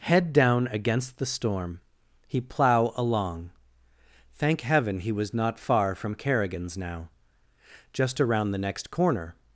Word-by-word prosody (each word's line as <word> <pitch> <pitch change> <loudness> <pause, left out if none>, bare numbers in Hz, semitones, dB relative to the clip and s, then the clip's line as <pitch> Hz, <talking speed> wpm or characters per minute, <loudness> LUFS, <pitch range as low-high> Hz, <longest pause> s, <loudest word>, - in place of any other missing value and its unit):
Head 170 -2 +3
down 125 -4 +5
against 120 +3 -2
the 135 - -3
storm, 100 -9 -3 0.5
he 130 - -2
plough 120 -3 +3
along. 95 -8 -2 0.9
Thank 155 +1 +1
Heaven, 115 -12 +2
he 110 +5 -4
was 105 0 -3
not 115 0 -1
far 95 -2 +2
from 105 +2 -6
Kerrigan's 95 -8 -2
now 85 -3 -8 0.8
just 130 +1 0
around 110 -6 +2
the 100 - -3
next 100 0 -5
corner. 145 - 0
115 Hz, 140 wpm, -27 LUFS, 95-130 Hz, 0.9 s, down